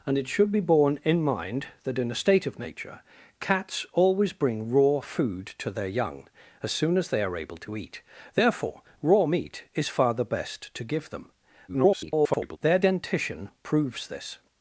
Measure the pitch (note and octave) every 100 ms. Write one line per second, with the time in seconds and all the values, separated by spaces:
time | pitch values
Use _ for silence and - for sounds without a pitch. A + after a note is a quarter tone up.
0 | - C#3 C3 - G#3 G#3 E3+ D#3 C#3+ D3
1 | D#3+ E3+ D3+ G#2 F2+ B2 - - - B2+
2 | A#2+ A#2 - G3 C#3+ - A#2+ - - -
3 | _ - - _ - F#3+ F#3+ - - -
4 | F#3 F#3+ G3+ - C3+ A2 A2 C3+ C#3 C#3+
5 | - - C#3+ F#2 G2+ - A2+ G2+ G2 G#2+
6 | G#2 C#2 - _ - _ A2 - D#3 F3+
7 | F3 A#2+ G2 F2 D#2 E2+ - G#2+ - -
8 | _ - - - A#3 - F#2 - _ _
9 | D3 G#3 D3+ E3 D2+ - - - D3 -
10 | B2 A#2 A2+ G2+ - - - - A#2 D3+
11 | - D2 - _ _ _ - C3 F3+ G3
12 | D#2+ D#3 D3 - - D#2+ D3+ F3+ F#3+ F#3
13 | - E3 - D#2 G2 _ - D3+ C#3+ -
14 | - C#2 - - _ _